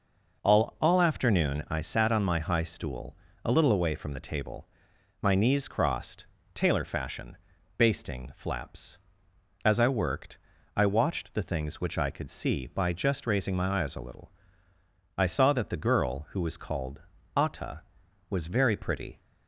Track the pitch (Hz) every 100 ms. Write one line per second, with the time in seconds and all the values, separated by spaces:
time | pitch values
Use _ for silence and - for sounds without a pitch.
0 | _ _ _ _ - 104 110 - 156 180
1 | 170 - 123 95 71 73 - 80 - 113
2 | 110 113 98 82 76 82 80 - 80 62
3 | 57 - _ _ - 135 151 101 85 76
4 | 73 67 - 76 64 55 - _ _ _
5 | _ _ 101 95 113 139 - - 78 60
6 | - - - _ _ - 185 101 71 76
7 | 65 - 57 - _ _ _ - 117 101
8 | - 64 64 - - 62 - - - -
9 | _ _ _ _ _ _ 107 107 123 123
10 | 76 69 - - _ _ _ - 101 104
11 | 143 - - - - 80 76 - 87 -
12 | 71 - 71 - 139 82 64 - 90 85
13 | 139 139 - 101 95 92 92 98 73 67
14 | 60 50 - _ _ _ _ _ _ _
15 | _ - 92 - 135 131 104 85 101 120
16 | 67 67 76 95 82 - - 76 65 67
17 | - - _ 139 156 - 53 - - _
18 | _ _ _ 92 80 107 131 101 - 76
19 | 55 - _ _